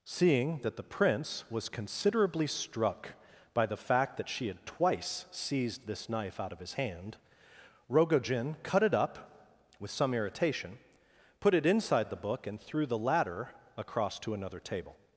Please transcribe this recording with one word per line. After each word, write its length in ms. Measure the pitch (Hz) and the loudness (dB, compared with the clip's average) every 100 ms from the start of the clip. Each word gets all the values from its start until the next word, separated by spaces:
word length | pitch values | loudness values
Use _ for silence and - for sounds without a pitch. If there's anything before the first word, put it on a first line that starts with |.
Seeing 580 | - - 180 135 139 160 | -12 4 6 6 2 -2
that 160 | 113 - | -4 -6
the 60 | |
prince 600 | - - 202 110 156 - - | -12 2 2 2 -2 -10 -4
was 180 | 113 - | -4 -4
considerably 800 | - 104 - 202 226 196 160 151 | -8 -8 0 0 2 2 2 -2
struck 640 | - - 117 110 - - - - - _ | -2 -8 0 0 0 -14 -16 -20 -20 _
by 120 | 120 | 0
the 120 | 110 104 | 0 -2
fact 400 | - 127 135 - | 2 2 2 -4
that 120 | - | -6
she 180 | - 113 | -4 -4
had 180 | 90 | -6
twice 600 | - - 180 98 - - - | -14 0 2 2 -4 -8 -10
seized 540 | - - 139 120 - | -10 -4 -2 -2 -4
this 220 | 104 101 - | -8 -8 -4
knife 300 | 113 98 - | -4 -4 -6
out 140 | 95 | -8
of 60 | 85 | -8
his 160 | 90 | -8
hand, 460 | - 127 85 98 - _ _ - - - _ _ | -4 -4 -4 -12 -14 _ _ -20 -20 -20 _ _
Rogojin 720 | 135 165 151 113 127 127 156 | 4 6 4 2 0 -2 -6
cut 200 | - 190 | 0 4
it 100 | 214 | 4
up 640 | 113 127 - - - - _ _ _ | 4 2 -2 -18 -20 -20 _ _ _
with 100 | 101 | -10
some 240 | - 139 | 0 0
irritation, 680 | 120 104 - 170 - 87 - _ _ _ _ _ _ | 2 -2 0 0 0 -8 -14 _ _ _ _ _ _
put 140 | 202 | 4
it 120 | 180 151 | 6 4
inside 440 | 214 - 131 104 | 4 4 2 2
the 60 | 92 | -4
book, 300 | 101 123 101 | -4 -4 -6
and 140 | 107 | -10
threw 260 | - 151 147 | -4 -2 0
the 120 | 117 | 0
latter 540 | 117 165 107 87 123 - - - | 2 0 0 -4 -10 -14 -16 -12
across 420 | - 120 101 - | -4 -2 -2 -4
to 140 | - | -6
another 260 | 104 95 87 | -6 -6 -10
table. 380 | - 95 80 - _ | -6 -6 -6 -18 _